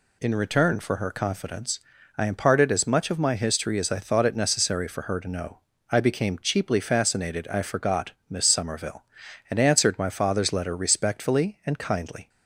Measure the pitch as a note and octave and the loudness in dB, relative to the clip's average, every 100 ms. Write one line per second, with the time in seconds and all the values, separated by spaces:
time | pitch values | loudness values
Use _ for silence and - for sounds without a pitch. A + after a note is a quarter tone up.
0 | _ _ A#2+ A2 G#2 C#3+ D3+ A2 - G2 | _ _ -2 0 2 4 4 2 -2 -4
1 | F#2+ - G2+ F#2+ F#2+ E2+ B2 - _ _ | -4 -2 -4 -2 -8 -10 -8 -10 _ _
2 | - - G#2+ G#2 C#3 C3+ C#3+ - - C3+ | -12 -4 -2 2 4 6 6 2 2 0
3 | - E3 D#3 A2+ A2+ - A2+ G#2+ F2+ F#2 | 0 -2 0 0 0 0 -2 -2 -2 -4
4 | - A2 A#2 A2 G2+ - - F2+ F2 - | 0 2 2 0 -2 0 -2 -2 -4 -8
5 | - F#2 F2+ F2+ E2 - _ _ _ A#2+ | -6 -6 -4 -6 -8 -12 _ _ _ 2
6 | A#2+ - G#2 F2+ - G3 G3 A2 - A#2 | 2 0 -2 -2 0 0 2 0 2 2
7 | A2 G2+ E2+ E2+ - G2+ F#2+ - G2+ F2+ | 2 0 -4 -6 -4 -4 -4 -4 0 -2
8 | - _ _ F#2 - - E2 D#2+ D#2 - | -4 _ _ -2 2 2 -2 -6 -8 -12
9 | _ - - - _ G2 C#3 D3 A2+ F#2+ | _ -20 -20 -20 _ 2 4 6 4 2
10 | F#2+ - G2+ G2+ F#2+ F#2+ F2 F2 F#2 - | -4 0 0 2 0 0 -2 -2 0 2
11 | G#2 G2+ - C3 F#3 - - D3 - F#2 | 0 -2 0 0 0 -4 -6 -4 -2 -2
12 | E2 - - _ | -2 -14 -20 _